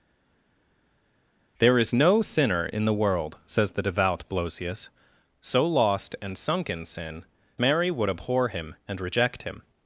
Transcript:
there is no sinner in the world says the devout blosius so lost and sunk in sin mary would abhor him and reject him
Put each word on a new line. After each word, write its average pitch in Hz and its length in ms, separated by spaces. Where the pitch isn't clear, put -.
there 123 200
is 117 160
no 170 260
sinner 104 460
in 107 180
the 107 160
world 90 460
says 104 260
the 101 100
devout 95 460
blosius 87 640
so 131 260
lost 113 540
and 95 160
sunk 175 320
in 82 160
sin 82 400
mary 156 300
would 117 200
abhor 123 400
him 80 260
and 98 140
reject 120 440
him - 180